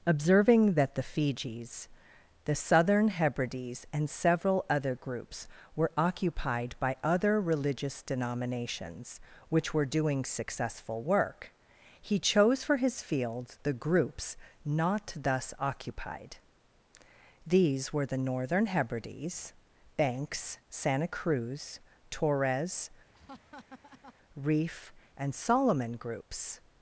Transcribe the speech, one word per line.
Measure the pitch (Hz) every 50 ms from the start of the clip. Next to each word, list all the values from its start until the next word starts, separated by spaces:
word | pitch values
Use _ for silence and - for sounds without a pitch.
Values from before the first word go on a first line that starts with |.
| -
Observing | 170 165 147 147 170 190 202 208 240 233 226 220 208 175
that | 151 139 - -
the | - -
Fijis, | - - 160 151 143 131 - - 120 110 117 117 113 - - - - - - - - - - - _ _ _ _
the | - 147
Southern | - - - 175 160 170 185 202 208 214 220
Hebrides, | 190 170 170 147 - - 131 120 - 127 127 123 123 - - - -
and | 147 151 147
several | - - - 170 175 165 - 196 190 190 -
other | - 147 143 135 135 127
groups | - - 135 123 113 107 - - - - - - - - - -
were | 151 160 - -
occupied | 151 160 180 - - 190 170 - - - 143 120 120 123 120 - -
by | 127 127 135 - -
other | 156 175 185 214 208 214 214
religious | 190 165 160 147 139 143 135 - - 139 - -
denominations | - - 139 127 123 120 120 123 123 123 127 120 120 117 - - 95 85 82 87 123 - - - - - - - - -
which | 160 165 - - -
were | 156 147
doing | 127 - 156 151 151 143 135 127
successful | - - - - - - - 127 113 - - - - 113 113 117
work, | 151 196 202 123 - - - - - _ _ _ _ _ _ - - - -
he | - - 208
chose | 190 - - - 208 208 226 262 262
for | - - 294
his | 247 247 254 - -
field | - - 160 135 123 117 113 123 127 - - - -
the | 147 135
groups | 117 - 151 175 180 131 - - - - - - - - - - _ -
not | 147 147 156 160 175 202 214 - - -
thus | 151 131 139 131 127 - - - -
occupied. | 143 139 139 - - - - - - - - - - 131 - - _ _ _ _ _ _ _ _ _ _ _ - - - - - - - _ _ -
These | 160 175 190 185 151 135 135 131 - -
were | 147 139
the | - 135
Northern | 131 131 131 127 127 127 127 165 190 226
Hebrides, | 202 185 165 147 120 120 117 - 107 104 107 139 175 - - - - - - _ _ _ _ - - _
Banks, | - 151 131 123 131 147 - - - - - - - _ _
Santa | - - - 151 135 139 160 175
Cruz, | - - - 170 151 127 117 120 135 147 - - - - - - - _ _ -
Torres, | - - 165 151 143 139 135 131 131 131 160 185 - - - - - - - _ _ - - - 269 - _ _ - 277 - _ 262 - - 285 277 - - 262 _ _ _ _ -
Reef, | 143 139 147 156 151 160 165 - - - - - - - - _
and | - 139 139 131
Solomon | - - - 233 262 277 247 180 135 120 113
Groups... | 120 117 - 120 113 101 - _ - - - - - - _ _ _ _